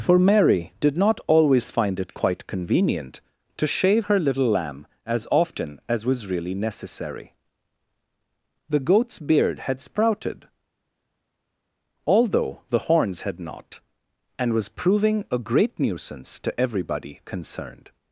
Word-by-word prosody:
For 180 0 +5
Mary 180 - +4
did 145 0 +2
not 205 +4 +2
always 145 -6 +5
find 100 -5 -1
it 95 - -7
quite 90 - -2
convenient 90 - -1 0.4
to 155 - +1
shave 200 +8 +3
her 205 -1 +2
Little 135 -5 +1
Lamb 75 -9 -2 0.2
as 115 -1 -2
often 80 - 0
as 120 -1 -2
was 125 -6 -1
really 90 0 -3
necessary. 105 +2 -4 1.4
The 150 - +3
goat's 205 - +2
beard 155 0 +2
had 130 -1 -4
sprouted, 215 +8 -1 1.6
although 230 -3 +2
the 120 +5 -1
horns 105 - +2
had - - -6
not, - - -12 0.6
and 120 -3 0
was 110 -2 -1
proving 210 +3 +1
a 125 - +1
great 125 - 0
nuisance 75 -7 -2
to - - -4
everybody 95 - -3
concerned. - - -7
130 Hz, 130 wpm, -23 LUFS, -, 1.6 s, For